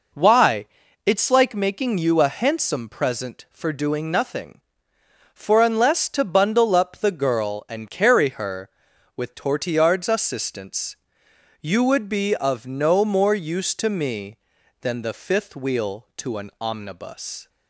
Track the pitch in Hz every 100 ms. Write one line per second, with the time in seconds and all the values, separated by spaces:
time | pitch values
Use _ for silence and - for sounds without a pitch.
0 | _ 139 185 247 175 110 - _ _ _
1 | - 220 - 254 262 202 196 196 254 196
2 | 165 165 139 - 254 320 - 135 117 -
3 | 135 120 127 - - _ 165 139 147 151
4 | 160 175 254 127 78 - _ _ _ _
5 | _ _ _ _ - 220 233 220 247 339
6 | - - 214 185 202 220 233 180 185 -
7 | 208 160 135 117 104 104 - 113 110 -
8 | 214 233 143 - 104 92 95 _ _ _
9 | _ - 123 - 139 147 180 156 160 185
10 | 180 226 - 117 - 101 95 - - -
11 | _ _ _ _ _ _ 151 214 247 269
12 | 202 208 202 202 135 123 127 135 151 185
13 | 214 190 202 214 156 175 185 - 220 196
14 | 143 110 101 110 _ _ _ _ 127 120
15 | 113 - - 190 - 143 131 123 104 101
16 | _ - 135 107 101 _ 113 110 101 90
17 | 73 73 - - - _